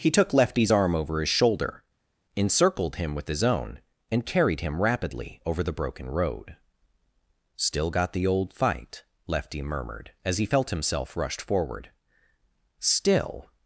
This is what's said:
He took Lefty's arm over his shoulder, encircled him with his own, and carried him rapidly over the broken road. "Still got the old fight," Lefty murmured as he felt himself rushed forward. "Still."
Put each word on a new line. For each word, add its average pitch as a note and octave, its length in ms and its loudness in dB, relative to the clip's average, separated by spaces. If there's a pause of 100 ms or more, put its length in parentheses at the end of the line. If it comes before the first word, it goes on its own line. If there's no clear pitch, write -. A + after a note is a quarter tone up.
He E3 80 4
took - 240 4
Lefty's A#2+ 400 6
arm F#2+ 240 6
over D#2 240 0
his D#2 80 -2
shoulder, G#2+ 560 0 (520)
encircled G2+ 600 2
him D#2+ 180 -2
with D2 140 -6
his D2+ 160 -2
own, A2+ 360 -2 (300)
and A#2+ 160 -2
carried B2 360 2
him D#2+ 200 -2
rapidly E2+ 640 -2
over E2 160 -2
the D#2+ 180 -4
broken B1+ 300 -6
road. D2 460 -4 (1000)
"Still - 360 -2
got F2+ 220 -2
the F#2 120 0
old F#2+ 260 0
fight," - 520 -4 (240)
Lefty D2+ 340 -4
murmured C2 480 -8 (140)
as F#2 140 -2
he G#2+ 160 0
felt C3+ 180 0
himself D#2 480 -4
rushed C#2 240 -4
forward. D#2 500 -4 (880)
"Still." - 720 0 (140)